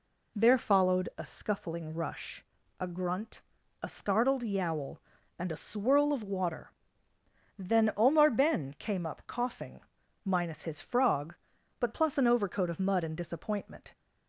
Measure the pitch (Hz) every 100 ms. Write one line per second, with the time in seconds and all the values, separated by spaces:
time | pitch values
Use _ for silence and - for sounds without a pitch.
0 | _ _ _ 208 226 254 - 196 185 185
1 | 180 - 147 - - 196 - 170 156 160
2 | 147 - - - _ _ _ _ 180 175
3 | 180 185 233 - _ _ _ _ - -
4 | - 196 247 269 233 196 175 156 139 147
5 | _ _ _ - 175 156 - 214 214 285
6 | 294 277 202 190 180 151 - _ _ _
7 | _ _ _ _ _ - 185 226 220 -
8 | 240 311 294 220 294 233 139 - - 190
9 | 170 - - - 240 - 131 131 - _
10 | _ _ 190 180 175 156 170 147 - 247
11 | 254 147 151 - _ _ _ _ 214 -
12 | 311 - 240 240 208 - 175 165 190 190
13 | 160 160 170 165 - 208 - - - _
14 | _ _